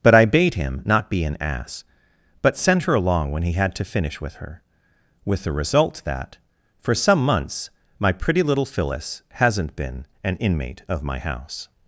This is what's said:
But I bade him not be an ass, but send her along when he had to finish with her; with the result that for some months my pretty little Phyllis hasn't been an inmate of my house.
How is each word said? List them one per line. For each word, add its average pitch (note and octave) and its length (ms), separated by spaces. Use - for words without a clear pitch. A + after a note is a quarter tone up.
But A2+ 120
I A2+ 100
bade D#3 300
him C2+ 300
not G#2+ 240
be F2+ 140
an D2 160
ass, C2 440
but C3+ 160
send F#3 260
her E3+ 100
along F2 380
when D#2 120
he E2+ 100
had F#2+ 220
to - 80
finish - 380
with C#2+ 140
her; - 260
with G2 180
the E2 80
result D2+ 540
that C2 320
for A#2 160
some F#3+ 280
months A2 460
my G2+ 120
pretty E3 320
little C#3 220
Phyllis C#2+ 580
hasn't G2+ 420
been C2 300
an F#2+ 140
inmate D2+ 500
of D2+ 160
my C2+ 160
house. C2 500